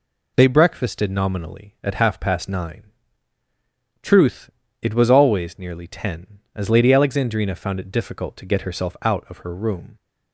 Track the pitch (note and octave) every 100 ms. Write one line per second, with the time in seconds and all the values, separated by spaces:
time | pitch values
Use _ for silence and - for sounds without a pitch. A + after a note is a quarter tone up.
0 | _ _ _ - C3 B2+ F3 - A#2+ -
1 | G2+ G2 F#2+ F#2 E2 F2+ G#2 _ G#2 -
2 | A2+ - A2 F2+ - F#2+ E2+ D2+ _ _
3 | _ _ _ _ _ _ _ _ _ _
4 | - G3+ C3+ - - _ _ _ A2 A2
5 | A#2 C3 C#3+ G2+ F2 - F2+ E2+ F2 -
6 | G2+ E2+ F2+ G2+ _ - G#2 A#2 B2 C3
7 | C#3+ C#3 B2+ G#2+ G2+ F2+ G2+ F#2+ F#2 A#2
8 | - - F2 - F#2 G2 G2 - F2+ -
9 | A2+ G2+ - F#2+ F2 F2 A2 F2+ - -
10 | _ _ _